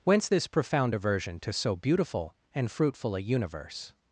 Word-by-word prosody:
Whence 200 +3 +5
this 190 -5 +3
profound 140 -6 +2
aversion 100 -4 -1
to 110 - -5
so 100 -1 0
beautiful 130 - 0 0.2
and 130 -6 -1
fruitful 130 -9 0
a - - -3
universe? 115 -3 -4
120 Hz, 160 wpm, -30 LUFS, 100-155 Hz, 0.2 s, Whence